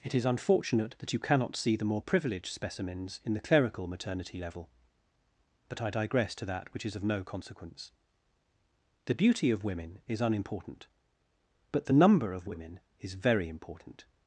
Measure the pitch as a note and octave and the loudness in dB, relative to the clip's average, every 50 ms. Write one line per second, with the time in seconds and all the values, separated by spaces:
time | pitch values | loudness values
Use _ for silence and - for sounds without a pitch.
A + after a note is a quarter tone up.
0 | - - - B2+ A2+ B2+ B2 B2 - - G3 - - - - A2+ A2 A#2+ - _ | -6 0 0 2 2 2 0 0 4 4 4 4 4 2 0 0 0 0 -8 _
1 | - - - A2+ - - D3 C3+ B2 - - - - A#2+ A2 G#2+ A2 G#2+ G#2 G#2+ | -8 -6 -4 -4 2 2 4 4 2 0 -4 -2 2 2 2 2 2 0 0 -2
2 | - - - F3+ D3 B2 G2+ F2+ - - - - - F#2 - - G2 F2+ F2+ F#2 | 0 0 0 0 2 0 -4 -4 -6 -10 -8 -8 -8 -8 -6 -6 -6 -6 -6 -6
3 | F#2 F#2 - - _ A#2+ G#2+ G#2 - - E3 D3+ C3 A2+ - - F#2 F2 F2+ F2+ | -8 -8 -10 -10 _ -4 -4 -4 2 4 4 4 4 4 -2 -6 -8 -6 -8 -8
4 | - G2+ F#2 F#2 F2 - - F2+ F2 E2+ - F2 E2+ _ _ _ _ _ _ _ | -6 -6 -6 -6 -6 -8 -10 -8 -8 -8 -10 -10 -14 _ _ _ _ _ _ _
5 | _ _ _ _ _ _ _ _ _ _ _ _ _ _ - - A#2 G#2+ G2+ A2+ | _ _ _ _ _ _ _ _ _ _ _ _ _ _ -6 -4 -4 -2 0 0
6 | G#2+ A2 - B2+ A2 G2 - - - F#2+ F#2 F#2 - - - - - A2 F#2+ G#2 | 0 2 2 2 2 2 -2 -8 -6 -6 -6 -6 -8 -10 -12 -6 -6 -6 -4 -2
7 | F#2+ G#2+ G#2+ G2+ F#2 - - F#2+ - - - - E2+ E2+ - - - - _ _ | 0 0 0 0 -4 -6 -10 -10 -10 -12 -16 -14 -14 -16 -14 -16 -18 -18 _ _
8 | _ _ _ _ _ _ _ _ _ _ _ _ _ _ _ _ _ _ _ _ | _ _ _ _ _ _ _ _ _ _ _ _ _ _ _ _ _ _ _ _
9 | _ - A#2+ A#2 F#3 A#3+ A#3 - - B2+ A2+ G2+ G2+ G#2 F#2 E2+ E2 E2 F#2 A2 | _ -2 2 4 4 4 4 4 2 2 2 2 0 -4 -4 -4 -6 -10 -14 -16
10 | _ - A2+ G#2 A#2+ A2+ A2 G#2 F#2+ - A2 F#2+ - - B1+ - - _ _ _ | _ -6 -2 0 2 2 2 0 -2 -4 -8 -8 -10 -12 -18 -18 -20 _ _ _
11 | _ _ _ _ _ _ _ _ _ _ _ _ _ _ - D3 - - C3+ C#3+ | _ _ _ _ _ _ _ _ _ _ _ _ _ _ -4 -2 2 6 8 8
12 | E3+ G3+ G#3+ D#3+ A#2 G2 F2+ F#2 F2 F2 E2+ E2 D#2+ E2 F2 - _ _ _ _ | 10 10 8 6 4 0 -4 -6 -6 -8 -10 -10 -10 -14 -14 -18 _ _ _ _
13 | - F#2+ F#2 F#2+ - B2 A#2 G#2 F2 D#2+ D#2+ D#2+ - - E2 - - - - - | -12 -10 -10 0 2 4 4 4 2 -2 -8 -10 -12 -14 -14 -14 -14 -20 -20 -20
14 | - _ _ _ _ | -20 _ _ _ _